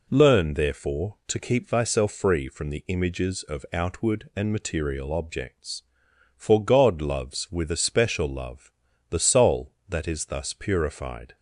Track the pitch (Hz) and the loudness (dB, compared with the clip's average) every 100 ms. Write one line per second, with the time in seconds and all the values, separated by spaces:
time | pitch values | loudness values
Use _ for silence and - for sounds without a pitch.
0 | _ 131 147 117 80 73 73 - 73 71 | _ 6 8 6 2 0 -2 -2 -6 -4
1 | 95 - - - - 123 - 117 120 - | -6 -8 -10 -10 -2 -4 0 -2 0 0
2 | 107 - 98 82 65 - 76 73 - 90 | 0 0 0 0 -2 -8 -8 -6 -4 -2
3 | 90 87 92 92 - 73 - 87 87 - | -2 0 -4 -4 -8 -10 -6 -4 -4 -2
4 | 113 107 - - 107 107 - 82 73 67 | -2 -2 -6 -6 -4 -4 -4 -4 -4 -4
5 | 69 80 82 - 64 _ - - _ _ | -4 -6 -6 -10 -10 _ -14 -14 _ _
6 | _ _ _ _ - 107 98 131 127 80 | _ _ _ _ 4 4 6 6 6 2
7 | 73 69 64 - - 85 80 82 - 113 | -2 -4 -6 -10 -8 -4 -2 -2 0 0
8 | 117 - 76 67 64 64 _ _ _ _ | 0 -2 -4 -6 -10 -14 _ _ _ _
9 | _ 85 - 127 113 64 65 _ - 80 | _ -2 2 6 6 4 -4 _ -6 -4
10 | 85 78 - 69 - - - 92 73 - | -4 -6 -6 -8 -8 -8 -2 0 -2 -4
11 | 65 58 57 - | -10 -10 -16 -20